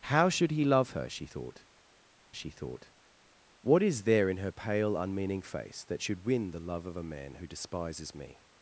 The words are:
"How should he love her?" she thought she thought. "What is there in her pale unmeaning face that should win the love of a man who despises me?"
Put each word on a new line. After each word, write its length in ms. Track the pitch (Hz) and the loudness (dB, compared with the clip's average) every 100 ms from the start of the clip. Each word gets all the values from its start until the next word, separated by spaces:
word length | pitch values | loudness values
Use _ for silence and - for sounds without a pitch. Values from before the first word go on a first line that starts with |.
"How 240 | - 147 180 | 4 4 6
should 220 | - 170 | 4 2
he 140 | 151 | 4
love 260 | 143 135 127 | 4 4 4
her?" 160 | - 62 | -2 -6
she 200 | - | -8
thought 400 | 76 71 62 - - _ _ _ _ _ _ | -10 -10 -10 -14 -20 _ _ _ _ _ _
she 200 | - 76 | -12 -12
thought. 400 | - 65 62 - _ _ _ _ _ _ _ | -8 -8 -8 -14 _ _ _ _ _ _ _
"What 200 | 113 165 | 4 6
is 220 | 208 123 | 6 2
there 260 | 101 110 95 | 4 6 6
in 100 | 92 | 2
her 120 | 98 | -4
pale 460 | - 117 104 107 90 | -4 -2 2 2 0
unmeaning 440 | 95 98 98 98 | -2 -2 -2 -4
face 440 | - 76 53 - | -4 -8 -8 -14
that 160 | - 87 | -8 -6
should 240 | - 95 | -4 -4
win 260 | 101 127 95 | 0 0 0
the 80 | 82 | -6
love 260 | 82 87 | -6 -6
of 120 | 87 87 | -6 -8
a 120 | 82 | -8
man 260 | 73 69 | -8 -12
who 120 | 67 85 | -12 -12
despises 680 | 80 - 90 82 78 78 | -12 -8 -6 -6 -8 -12
me?" 320 | 73 65 - _ _ | -12 -14 -16 _ _